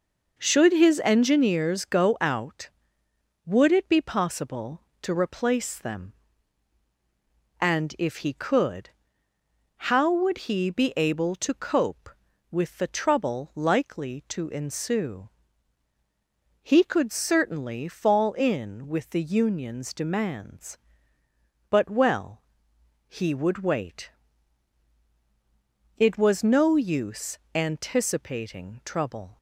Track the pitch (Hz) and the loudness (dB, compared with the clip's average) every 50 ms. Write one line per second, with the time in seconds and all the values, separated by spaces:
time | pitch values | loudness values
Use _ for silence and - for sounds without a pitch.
0 | _ _ _ _ _ _ _ _ - - - 285 311 349 349 320 330 330 311 - | _ _ _ _ _ _ _ _ -4 2 4 6 6 6 8 8 6 6 6 4
1 | - - 214 233 247 247 294 294 269 214 175 165 156 165 180 190 - _ - 180 | 2 2 4 4 4 4 4 4 4 4 2 2 0 0 -2 -4 -4 _ 2 4
2 | 180 202 226 - 170 156 131 113 113 151 _ _ - - _ _ _ _ _ _ | 4 4 2 2 0 0 0 -2 -4 -10 _ _ -20 -20 _ _ _ _ _ _
3 | _ _ _ _ _ _ _ _ _ 165 185 240 285 311 339 381 - _ 330 320 | _ _ _ _ _ _ _ _ _ 0 4 4 6 6 4 2 2 _ 0 0
4 | - - - 220 180 170 - - 151 - 131 123 110 120 156 - _ _ _ _ | 0 0 -2 -2 -2 -2 -4 -6 -8 -6 -6 -8 -8 -8 -10 -14 _ _ _ _
5 | - - 175 170 180 - - - 247 240 247 247 - - - - - 117 107 101 | -6 -4 -2 -2 -2 -4 -4 -4 0 0 0 0 -2 -8 -12 -8 -8 -8 -8 -8
6 | 90 98 - _ _ _ _ _ _ _ _ _ _ _ _ _ _ _ _ _ | -12 -14 -18 _ _ _ _ _ _ _ _ _ _ _ _ _ _ _ _ _
7 | _ _ _ _ _ _ _ _ _ _ _ _ 175 175 170 156 156 151 - - | _ _ _ _ _ _ _ _ _ _ _ _ 0 0 2 0 -2 -4 -4 -4
8 | 170 156 - - - 147 139 _ - - 269 254 180 120 92 92 - - _ _ | -4 -4 -4 -4 -6 -6 -6 _ -4 0 2 2 2 0 -4 -10 -16 -18 _ _
9 | _ _ _ _ _ _ _ _ _ _ _ _ _ _ _ _ - - 240 262 | _ _ _ _ _ _ _ _ _ _ _ _ _ _ _ _ -4 0 2 2
10 | 294 330 359 339 359 381 359 - - - 214 185 185 185 180 - 262 269 - 156 | 4 2 2 2 0 0 -2 -4 -4 -4 -2 0 0 -2 0 0 -2 0 0 0
11 | 156 156 156 156 165 170 185 _ - - 262 _ - - - 262 165 101 85 _ | 0 0 0 0 -2 -4 -2 _ -4 -6 -6 _ -6 0 0 0 0 0 -4 _
12 | _ - _ _ _ _ _ _ _ _ - 175 175 - - - 185 - - - | _ -20 _ _ _ _ _ _ _ _ -4 -4 -4 -4 -4 -8 -8 -6 -6 -4
13 | - 311 302 262 175 131 120 123 143 - _ 151 151 160 180 247 277 - - - | 0 0 0 2 0 -4 -4 -6 -8 -10 _ -2 0 2 2 2 0 -4 -10 -10
14 | 147 131 123 143 _ _ - 190 165 - - 147 147 143 - - - - 240 226 | -10 -8 -10 -12 _ _ -8 -8 -8 -6 -6 -8 -8 -6 -8 -8 -4 -2 -2 -2
15 | 175 127 101 90 98 - _ _ _ _ _ _ _ _ _ _ _ _ _ _ | -2 -4 -8 -12 -16 -20 _ _ _ _ _ _ _ _ _ _ _ _ _ _
16 | _ _ _ _ _ _ _ _ _ _ _ _ _ - 269 330 359 _ - 349 | _ _ _ _ _ _ _ _ _ _ _ _ _ 4 4 4 4 _ 0 0
17 | 277 220 - - - - 330 330 302 - 165 151 127 120 117 117 139 170 - - | 0 0 -4 -6 -2 0 2 2 2 0 -4 -8 -6 -6 -8 -8 -8 -10 -12 -2
18 | - 214 208 208 220 214 - - 269 262 202 139 110 101 98 110 135 143 156 160 | 2 2 4 4 2 0 0 0 0 0 0 -2 -6 -8 -12 -12 -10 -6 -6 -6
19 | - _ - 170 165 151 190 220 226 220 196 160 131 117 117 123 127 - - - | -6 _ -4 -4 -4 0 0 2 2 2 0 -4 -6 -8 -8 -10 -10 -12 -8 -6
20 | 156 160 180 208 220 190 143 107 98 - - - - - - _ _ _ _ _ | -4 -4 -2 -2 -2 -4 -6 -8 -12 -14 -18 -18 -18 -20 -20 _ _ _ _ _
21 | _ _ _ _ _ _ _ _ _ _ _ _ _ _ - 208 - - 208 233 | _ _ _ _ _ _ _ _ _ _ _ _ _ _ 2 2 2 2 2 2
22 | 262 240 147 104 92 95 107 _ _ _ _ _ _ _ _ _ _ _ _ _ | 2 2 2 -2 -6 -10 -18 _ _ _ _ _ _ _ _ _ _ _ _ _
23 | _ _ - - 185 165 147 131 147 175 190 208 190 185 156 120 95 85 _ - | _ _ -8 -4 -2 -2 -2 0 -2 -2 -2 -2 -2 -2 -2 -2 -4 -8 _ -18
24 | - - _ _ _ _ _ _ _ _ _ _ _ _ _ _ _ _ _ _ | -20 -20 _ _ _ _ _ _ _ _ _ _ _ _ _ _ _ _ _ _
25 | _ _ _ _ _ _ _ _ _ _ _ _ _ _ _ _ _ _ _ _ | _ _ _ _ _ _ _ _ _ _ _ _ _ _ _ _ _ _ _ _
26 | 220 220 - - 214 208 196 - - 220 240 277 311 320 320 302 240 185 160 139 | 2 2 4 4 4 4 4 4 2 4 4 6 6 4 4 2 2 0 -2 -2
27 | 117 104 107 - - - - _ _ _ _ 160 160 156 156 - - - - 247 | -2 -4 -8 -10 -10 -12 -12 _ _ _ _ -2 -2 -2 -4 -6 -8 -2 -2 0
28 | 233 - - 147 _ - 139 117 113 107 - 95 90 95 110 123 _ - - 170 | 0 0 -4 -4 _ -6 -8 -8 -8 -10 -12 -14 -14 -14 -16 -16 _ -8 -4 -4
29 | 151 123 - 113 98 90 107 _ | -4 -4 -6 -14 -14 -16 -20 _